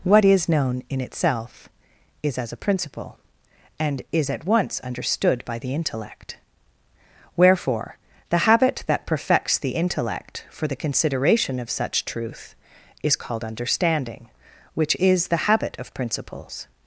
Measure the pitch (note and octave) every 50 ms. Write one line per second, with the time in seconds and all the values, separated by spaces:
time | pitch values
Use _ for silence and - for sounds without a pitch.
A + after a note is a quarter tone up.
0 | - E3+ G3+ G#3+ G#3 G3 G3 F#3 - - E3 D3+ C3+ B2+ B2 B2+ - _ C3+ C3
1 | B2+ - - - - D#3+ B2+ A#2 A2+ - - - - - _ _ _ _ _ _
2 | _ _ _ _ - D3 C3 - A#2+ A2+ - - - G#3+ G3 F#3 - C#3+ - -
3 | G2 F2+ - _ _ _ _ _ _ _ _ _ _ _ _ _ D#3 D3+ C#3+ C3+
4 | - _ - E3 C#3+ C#3 C3 - - F3 A3 A3+ D#3+ A#2 - - - C3 B2 B2
5 | A#2+ - - - - F#3 C3 A#2+ - - A#2 A#2 - B2+ C3+ D#3 D#3+ - - A2+
6 | G#2+ - - _ - - - _ _ _ _ _ _ _ _ _ _ _ _ _
7 | _ _ _ - - - _ - F3+ F#3 F#3+ F3 - - A#2+ A2 - - - _
8 | _ _ _ _ _ _ - E3+ - - - - B3+ - - - - - D3 -
9 | _ - D#3+ C#3+ - - F3 - - - - - - C3 - D3 F3 F3+ - D#3
10 | B2 A2 F2+ - - - _ - - - - - D#3+ C3+ C3+ - - D3 C3+ -
11 | - D3 C3+ B2+ C3 D3+ G#3+ A3+ - - C3 B2+ A#2+ - - - B2 - - -
12 | - - - A#2 A#2 A2 - - - - - _ _ _ - - - - _ _
13 | - C#3+ - - - - A#2+ A2+ - A2 A2 - B2 - - - F3+ E3+ E3 D3+
14 | C3 A2+ G#2 - A#2 - _ _ _ - - - - _ _ - D#3+ - - -
15 | F#3 F#3+ F#3 F3+ - - E3+ D#3+ - - G#3+ A3 - - - - - - _ -
16 | B2+ A#2 - - - - - C#3 - - - - - _ _ _ _